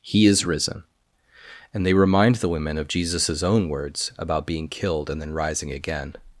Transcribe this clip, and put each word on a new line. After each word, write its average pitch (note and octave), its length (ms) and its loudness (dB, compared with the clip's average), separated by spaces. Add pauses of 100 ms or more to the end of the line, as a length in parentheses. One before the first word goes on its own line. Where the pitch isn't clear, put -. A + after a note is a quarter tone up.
He G#2+ 240 4
is G2+ 200 4
risen. - 380 -4 (880)
And F#2+ 120 -2
they F#2 80 4
remind G2 420 6
the G2 140 -2
women D2+ 280 -2
of D2+ 100 -4
Jesus' E2+ 560 -2
own F#2+ 260 2
words D2 500 -6
about D#2+ 260 -4
being D#2+ 220 -6
killed D#2 420 -4
and D2+ 120 -6
then D2+ 100 -8
rising D#2 400 -4
again. C#2+ 420 -8 (280)